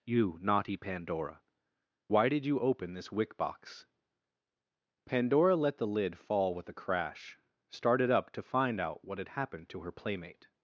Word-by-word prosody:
You 115 -8 +2
naughty 100 +1 +2
Pandora, 90 -4 -6 0.7
why 110 +3 +6
did 145 0 0
you 145 -2 +2
open 120 -9 0
this 90 - -11
wick 110 +2 -2
box?" - - -6 1.2
Pandora 140 +9 +5
let 145 -3 +1
the - - -1
lid 100 -4 -1
fall 95 -2 +1
with 90 -1 -10
a - - -11
crash - - -4 0.3
started 125 +1 +3
up - - +3
to - - -8
find 130 -5 +1
out 90 - -4
what 100 0 -8
had 95 - -7
happened 90 -12 -6
to 95 - -10
her 85 0 -8
playmate. 90 -5 -8
105 Hz, 165 wpm, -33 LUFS, 95-125 Hz, 1.2 s, why